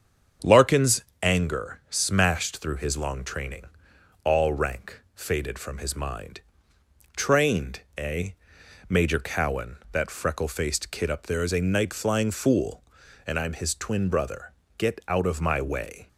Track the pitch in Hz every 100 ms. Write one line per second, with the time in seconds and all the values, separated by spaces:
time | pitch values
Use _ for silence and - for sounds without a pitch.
0 | _ _ _ _ - 117 131 147 135 113
1 | - _ 90 90 85 73 50 - _ -
2 | - 98 90 85 - - 78 67 - 71
3 | 73 67 67 76 67 85 - - _ _
4 | _ _ 80 80 78 73 73 62 - -
5 | _ - - 78 65 65 - 67 69 -
6 | 71 55 50 - _ _ _ _ _ _
7 | _ - - 143 151 95 65 - _ -
8 | 73 78 95 - _ - - - - 90
9 | 82 - - - 76 67 60 - - 80
10 | 71 - 82 78 78 - 78 - - -
11 | 80 76 - 85 87 87 92 101 104 -
12 | 110 110 110 - 135 110 64 - _ _
13 | - - - 80 82 82 87 - - 104
14 | 95 87 67 50 - _ _ - 95 -
15 | - 90 90 78 82 73 67 67 55 -
16 | -